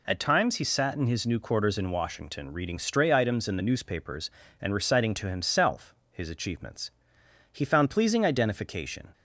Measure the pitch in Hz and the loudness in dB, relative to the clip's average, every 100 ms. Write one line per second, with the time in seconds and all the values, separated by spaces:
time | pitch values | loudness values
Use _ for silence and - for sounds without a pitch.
0 | - - - 156 240 - 147 - 135 - | -2 -2 2 4 4 0 -2 0 0 0
1 | 123 120 117 117 - 113 104 101 92 87 | 0 0 0 -2 0 2 2 0 -2 -2
2 | 82 - 76 - 69 80 87 85 - 139 | -2 -6 -12 -10 -8 -6 -6 -4 -2 2
3 | 160 139 120 120 107 95 101 127 - 85 | 4 4 4 0 0 0 0 0 -2 -6
4 | - 73 - - - _ 98 101 - 127 | -6 -8 -8 -12 -20 _ -2 0 2 2
5 | 113 101 98 92 - - 156 67 - _ | 2 -2 -4 -4 0 2 2 0 -16 _
6 | _ - 82 80 101 78 57 - - _ | _ -8 -8 -6 -6 -6 -10 -12 -14 _
7 | _ _ _ _ _ - 143 156 143 208 | _ _ _ _ _ -6 2 4 4 4
8 | 226 233 202 127 110 98 101 90 69 - | 2 4 2 2 0 0 -6 -8 -8 -12
9 | - _ | -16 _